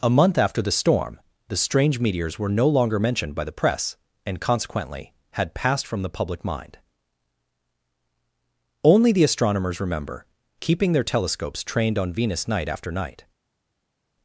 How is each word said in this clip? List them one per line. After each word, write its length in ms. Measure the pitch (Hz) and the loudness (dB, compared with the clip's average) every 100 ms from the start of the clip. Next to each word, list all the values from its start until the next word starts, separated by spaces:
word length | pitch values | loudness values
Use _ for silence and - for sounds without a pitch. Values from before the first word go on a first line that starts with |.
A 60 | 123 | 4
month 300 | 123 185 160 | 4 4 4
after 240 | 104 - | 0 0
the 80 | 98 | -2
storm, 480 | - - 110 57 58 _ _ _ | 0 2 0 -2 -12 _ _ _
the 60 | |
strange 440 | 98 - 139 147 123 | -6 0 2 2 2
meteors 400 | 117 90 82 82 | 0 0 -4 -4
were 100 | 101 | -2
no 180 | 101 139 | 2 2
longer 320 | 139 120 107 | 4 2 0
mentioned 360 | 113 117 78 | 0 -2 -4
by 80 | 76 | -6
the 80 | 78 | -8
press, 460 | - 151 76 - - _ _ | -2 -2 0 -8 -10 _ _
and 160 | - 92 | -8 -6
consequently, 720 | - 120 - 110 69 69 - _ _ | -2 -2 -2 -8 -6 -12 -14 _ _
had 220 | - 92 | -6 -4
passed 320 | - 127 135 | -2 -2 -2
from 160 | - 107 | -4 -6
the 80 | 92 | -6
public 340 | - 90 87 | -6 -6 -4
mind. 360 | 95 69 - - _ _ _ _ _ _ _ _ _ _ _ _ _ _ _ _ _ _ _ _ | -6 -8 -10 -20 _ _ _ _ _ _ _ _ _ _ _ _ _ _ _ _ _ _ _ _
Only 280 | 151 208 233 | 6 8 6
the 120 | 190 | 6
astronomers 560 | 151 - 110 101 92 87 | 4 4 2 2 -2 -2
remember, 460 | 95 80 71 62 _ _ _ _ | -2 -2 -6 -12 _ _ _ _
keeping 340 | - 170 185 | -2 0 2
their 100 | 156 | 2
telescopes 600 | 117 120 90 - 78 - | 2 0 0 -4 -6 -8
trained 360 | - 120 110 104 | -4 0 0 0
on 140 | 92 | -2
Venus 340 | 87 117 85 - | -2 -2 -2 -4
night 200 | 104 78 | -4 -4
after 240 | 69 85 | -6 -6
night. 340 | 87 78 - _ _ _ _ _ _ _ _ _ _ | -6 -6 -10 _ _ _ _ _ _ _ _ _ _